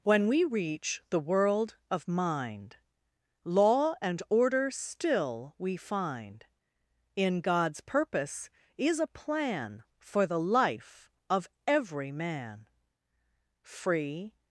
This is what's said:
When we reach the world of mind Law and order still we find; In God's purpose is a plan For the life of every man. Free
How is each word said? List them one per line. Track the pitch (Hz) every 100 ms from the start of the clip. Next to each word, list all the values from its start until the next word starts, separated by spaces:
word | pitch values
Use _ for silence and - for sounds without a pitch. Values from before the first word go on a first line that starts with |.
When | 208 208 208
we | 294
reach | 349 226 165 156 - - _
the | 175
world | 147 190 202 208 220 - _
of | 180 -
mind | 175 175 151 120 104 101 - _ _ _ _ _ _
Law | 175 180 208 254 311 330
and | 190 170 -
order | 220 247 262 269
still | - - - 339 233 139 117 135 _
we | 185 185
find; | - 202 175 123 104 107 - _ _ _ _ _ _
In | - 190 180
God's | 185 175 165 151
purpose | - 277 311 165 151 - - _ _ -
is | 269 320
a |
plan | 311 - - 302 285 175 110 107 - _
For | - 202
the | 185 170
life | 170 240 214 117 - - - _ _
of | 190 - _ -
every | 294 214 147 139
man. | 147 170 151 117 104 107 _ _ _ _ _ _ _ _ _
Free | - - 190 165 143 156 208 _ _